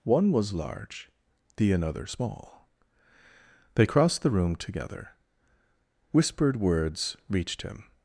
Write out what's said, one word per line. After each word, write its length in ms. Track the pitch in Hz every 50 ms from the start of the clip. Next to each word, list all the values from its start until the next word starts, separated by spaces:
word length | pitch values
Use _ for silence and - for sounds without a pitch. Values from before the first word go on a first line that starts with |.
| _
One 280 | 120 117 160 196 208
was 200 | 165 113 101 98
large, 580 | 101 85 76 58 50 50 - _ - - - _ _ _ _ _ _ _ _ _ _
the 140 | - 107 101
another 340 | 95 87 82 80 76 - -
small. 640 | - - - 123 113 98 - - - - - _ _ _ _ _ _ _ _ _ _ _ _ _ - - - - _ _ _ _ _ _
They 120 | - 110
crossed 380 | - - 147 160 170 - -
the 80 | -
room 300 | 147 110 95 87 85 82
together. 540 | - - - 90 - - - - - - - _ _ _ _ _ _ _ _ _ _ _ _ _ _ _ _ _ _ _ _
Whispered 460 | - 151 165 - - - 156 139 131
words 580 | 113 101 90 85 80 80 80 78 - - - - _ _ -
reached 320 | 98 90 85 - - -
him. 240 | - - 53 - - _ _ _